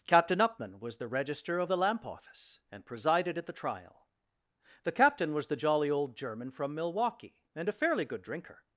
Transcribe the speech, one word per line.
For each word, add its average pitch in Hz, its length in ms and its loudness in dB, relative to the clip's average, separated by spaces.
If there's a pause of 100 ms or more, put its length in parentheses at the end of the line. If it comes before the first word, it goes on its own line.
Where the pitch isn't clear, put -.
Captain 170 320 6
Upman 113 400 0
was 113 180 -10
the 123 100 -8
register 143 520 -2
of 180 120 -2
the 185 80 2
lamp 202 300 0
office, - 540 -12 (120)
and 101 140 -16
presided 160 500 0
at 170 100 -6
the - 60 -10
trial. 98 540 -8 (800)
The 170 80 -2
captain 214 420 4
was 147 140 -2
the 147 80 0
jolly 151 340 2
old 143 260 0
German 120 340 -8
from 143 240 -6
Milwaukee, 170 680 -4 (120)
and 170 140 -4
a 208 40 -2
fairly 294 320 0
good 117 180 -6
drinker. 143 420 -12 (120)